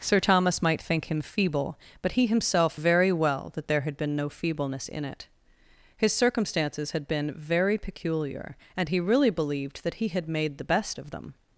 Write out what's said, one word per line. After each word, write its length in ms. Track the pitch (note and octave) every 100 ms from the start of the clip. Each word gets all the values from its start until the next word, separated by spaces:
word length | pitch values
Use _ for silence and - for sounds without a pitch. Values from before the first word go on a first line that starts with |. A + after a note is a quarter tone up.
Sir 160 | - G3+
Thomas 440 | - F#3 F3+ F3
might 180 | E3 D#3+
think 240 | - E3
him 160 | - D#3
feeble; 560 | - - F#3 D3 C#3 - - -
but 120 | F#3
he 120 | -
himself 540 | A#3+ A3+ - F3 E3
very 380 | - E3 F3 F#3+
well 400 | E3+ D#3 C#3 -
that 140 | - -
there 140 | D3+
had 140 | C#3+ C#3
been 200 | D3 D3
no 120 | D3
feebleness 600 | - E3+ D3+ C#3 C3+ -
in 160 | -
it. 240 | C#3 - - _ _ _ _ _ _ _
His 160 | G#3+
circumstances 800 | - A3 - G3+ E3+ D3+ - D3
had 160 | D#3+ C#3+
been 260 | D3+ D3
very 460 | D#3 D3+ E3+ F#3+ G#3+
peculiar, 760 | - - E3 D#3+ D3 C#3 - - - -
and 120 | E3
he 100 | F3+
really 320 | F3 B3+ C4+
believed 540 | E3+ D3 C#3+ C#3 -
that 100 | F3
he 140 | - A3
had 200 | F3+ D#3+
made 300 | D#3+ D#3 C#3
the 60 |
best 340 | - F3+ G#3+ -
of 120 | C#3
them. 240 | D2+ - - _